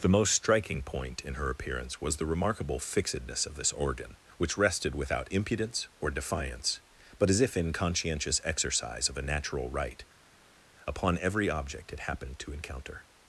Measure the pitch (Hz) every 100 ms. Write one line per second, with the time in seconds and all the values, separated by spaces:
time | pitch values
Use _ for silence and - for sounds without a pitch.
0 | 95 101 107 - - 110 - 69 65 67
1 | 65 60 71 69 69 65 - 62 62 -
2 | 73 - 78 82 98 110 71 64 - -
3 | - 65 64 64 - 69 - - 71 64
4 | - - - - 87 - 101 - 78 71
5 | 69 65 67 98 107 113 110 - - -
6 | 78 69 - 78 65 58 - - - -
7 | - - 98 95 127 92 82 78 87 87
8 | 85 76 71 - - 80 - - 58 57
9 | - 65 69 76 - 71 62 71 62 -
10 | - - - - - - - - - -
11 | 95 87 90 107 98 76 71 - - -
12 | - 71 65 67 - 73 - 69 - -
13 | - -